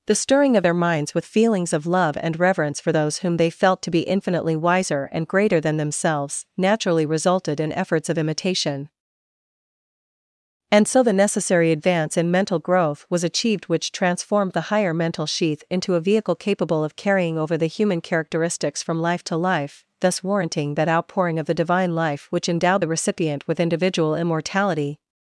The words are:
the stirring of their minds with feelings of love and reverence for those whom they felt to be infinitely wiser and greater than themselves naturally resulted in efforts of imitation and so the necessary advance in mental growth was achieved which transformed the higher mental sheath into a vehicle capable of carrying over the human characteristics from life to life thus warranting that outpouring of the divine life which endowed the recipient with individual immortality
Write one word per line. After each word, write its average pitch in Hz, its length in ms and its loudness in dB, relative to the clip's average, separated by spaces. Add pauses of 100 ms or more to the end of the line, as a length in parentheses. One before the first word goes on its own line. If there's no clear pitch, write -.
the 214 80 2
stirring 269 420 2
of 185 60 2
their 175 140 2
minds 170 380 0
with 170 120 -2
feelings 214 480 2
of 156 120 -2
love 170 340 0
and 160 200 -4
reverence 170 400 0
for 165 140 -2
those 151 280 0
whom 170 180 -2
they 165 120 2
felt 185 320 2
to 175 100 -6
be 170 100 2
infinitely 180 540 -2
wiser 170 560 0
and 160 160 -4
greater 196 320 2
than 156 180 0
themselves 147 680 -4 (100)
naturally 185 520 2
resulted 160 520 0
in 156 140 -2
efforts 165 360 -2
of 165 100 0
imitation 156 720 -4 (1800)
and 208 160 6
so 262 160 4
the 226 100 4
necessary 190 600 2
advance 160 440 0
in 170 140 2
mental 185 300 0
growth 170 500 0
was 175 140 0
achieved 202 400 0
which - 260 -2
transformed 190 600 -2
the 165 200 -4
higher 208 220 0
mental 165 320 -2
sheath 156 440 -2
into 180 260 0
a 170 40 2
vehicle 190 360 0
capable 165 480 -2
of 156 100 -6
carrying 180 420 0
over 156 220 -2
the 165 80 0
human 190 340 0
characteristics 165 800 -2
from 165 220 -4
life 175 220 -2
to 175 120 -4
life 160 480 -2 (160)
thus 180 220 0
warranting 160 540 -2
that 160 120 0
outpouring 165 520 0
of 147 60 -6
the 170 80 0
divine 175 420 0
life 160 340 -4
which - 180 -2
endowed 180 340 2
the 170 80 0
recipient 160 600 -2
with 165 120 -2
individual 170 560 0
immortality 160 840 -2 (220)